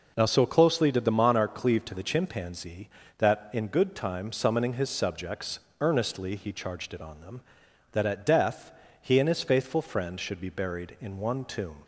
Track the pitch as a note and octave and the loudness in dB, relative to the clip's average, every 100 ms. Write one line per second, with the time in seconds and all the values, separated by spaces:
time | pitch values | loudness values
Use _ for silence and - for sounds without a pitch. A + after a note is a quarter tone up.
0 | _ - A2 - B2 - E3 - D3+ B2 | _ 0 2 4 4 6 6 6 2 4
1 | A2+ A2 A#2 A#2 G#2+ - B2+ A2+ - F#2+ | 2 4 4 4 0 0 2 2 0 -8
2 | F#2+ D#3+ F#3 G#2+ F2 F2 F2 E2+ G#2 - | -2 -2 -2 -6 -8 -10 -12 -14 -16 -20
3 | - _ G#2 G#2+ - A#2+ G#2+ D3+ F#3+ - | -20 _ 4 4 -2 -4 0 0 0 -2
4 | G2+ F2+ G#2 - A#2+ A#2 B2 B2 C3+ - | -6 -6 -8 0 0 2 0 -2 -4 -2
5 | F#2+ E2+ F2 G#2 - - _ _ D#3 C#3+ | -2 -2 -8 -8 -10 -12 _ _ 0 2
6 | G#2+ - F#2 G2+ G2+ G2 F#2+ F2 - E2+ | 0 -4 -6 -6 -6 -8 -8 -10 -10 -12
7 | D#2+ D2+ F2 B2 _ - _ _ _ G#2+ | -12 -14 -16 -16 _ -20 _ _ _ -2
8 | G#2 G2+ D3 D#3 G2+ - - - - _ | 0 0 4 4 4 -2 -18 -20 -20 _
9 | - B2+ D3 E3+ - C3 - E3 - G2+ | 2 4 4 0 2 0 2 -6 -2 -4
10 | F2 F2+ - F#2 F#2 - F#2 F2 F2 - | -4 -8 -8 -6 -8 -6 -4 -6 -10 -12
11 | G#2 F#2+ G#2+ C3 B2+ - F2+ D2 | -12 -6 -4 -4 -6 -8 -8 -10